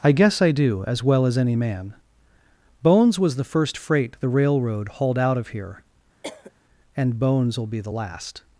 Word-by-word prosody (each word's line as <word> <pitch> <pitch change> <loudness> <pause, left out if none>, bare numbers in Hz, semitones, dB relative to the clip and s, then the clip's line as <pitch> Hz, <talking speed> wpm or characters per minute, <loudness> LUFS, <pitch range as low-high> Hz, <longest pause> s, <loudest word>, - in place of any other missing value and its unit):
"I 145 0 +6
guess 205 +5 +4
I 180 - +6
do, 135 -10 0
as 120 0 -3
well 130 -1 +3
as 125 0 -1
any 125 -2 +1
man. 105 -4 -5 0.9
Bones 205 +5 +5
was 175 -8 +1
the 140 - -3
first 155 0 -2
freight 140 -7 -2
the 130 - -3
railroad 125 -6 0
hauled 130 +1 -2
out 130 0 +1
of 120 -3 -7
here, 100 -2 -12 1.1
and 125 -4 -2
bones'll 125 -4 -1
be 115 -1 -6
the 105 0 -10
last. 105 -6 -10
130 Hz, 175 wpm, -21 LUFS, 115-140 Hz, 1.1 s, I